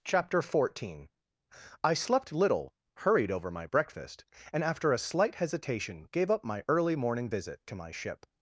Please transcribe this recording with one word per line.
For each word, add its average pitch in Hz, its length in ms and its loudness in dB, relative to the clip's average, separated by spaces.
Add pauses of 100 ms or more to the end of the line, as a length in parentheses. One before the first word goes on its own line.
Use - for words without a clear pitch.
CHAPTER 180 380 2
fourteen 95 680 -2 (720)
'I 160 100 4
slept 247 380 2
little, 143 420 2 (240)
hurried 165 320 4
over 90 220 -2
my 85 160 -8
breakfast, - 580 -2 (260)
and 156 120 0
after 160 280 0
a 120 160 0
slight 190 280 0
hesitation 117 760 -4
gave 180 200 0
up 220 120 0
my 104 240 -6
early 165 280 2
morning 120 340 -2
visit 92 380 -4
to 107 100 -10
my 82 160 -10
ship. - 340 -8 (180)